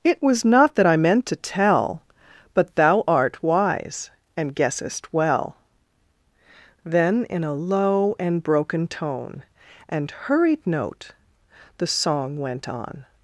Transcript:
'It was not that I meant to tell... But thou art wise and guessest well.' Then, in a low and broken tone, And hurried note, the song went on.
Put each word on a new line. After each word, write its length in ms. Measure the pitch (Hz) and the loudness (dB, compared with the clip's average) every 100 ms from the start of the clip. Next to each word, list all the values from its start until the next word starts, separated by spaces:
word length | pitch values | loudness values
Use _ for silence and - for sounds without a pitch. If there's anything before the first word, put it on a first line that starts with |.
'It 180 | 330 - | 2 2
was 220 | 277 240 | 0 2
not 320 | 226 240 294 | 4 6 4
that 120 | - 185 | 4 4
I 100 | 160 | 4
meant 300 | 160 226 - | 4 2 0
to 100 | 165 | -8
tell... 640 | - 185 208 156 - - _ _ _ - _ | -6 0 2 2 0 -6 _ _ _ -20 _
But 220 | - 170 - | 0 0 4
thou 280 | 156 202 - | 4 4 2
art 380 | 156 127 - | 2 2 -2
wise 680 | 160 170 202 - - - - _ _ - | 0 2 2 -2 -8 -14 -16 _ _ -6
and 200 | 147 139 | -6 0
guessest 560 | 135 - - - - | -2 -2 -10 -10 -6
well.' 440 | 160 160 131 - - _ _ _ _ _ _ _ _ _ - - _ | -2 0 0 -2 -14 _ _ _ _ _ _ _ _ _ -20 -20 _
Then, 420 | 165 170 170 226 233 | -2 2 2 0 -2
in 180 | 175 | -4
a 100 | 156 | -4
low 640 | 143 175 196 196 196 202 - | -4 -2 0 0 0 0 -2
and 240 | 175 170 | -2 -2
broken 460 | 160 151 151 165 170 | 2 0 0 -4 -4
tone, 560 | - 156 127 120 139 - _ - - - | -6 -6 -6 -10 -14 -20 _ -20 -20 -8
And 220 | 160 147 | -6 -6
hurried 540 | - - 294 339 311 - | -10 -2 0 2 0 -2
note, 460 | 160 101 - - _ _ _ _ - - - | -2 -4 -8 -20 _ _ _ _ -20 -20 -8
the 80 | 175 | -6
song 520 | - 175 147 135 147 | -2 -2 -2 -4 -6
went 300 | 135 127 131 | -6 -8 -8
on. 380 | 123 107 - 131 _ | -10 -10 -14 -20 _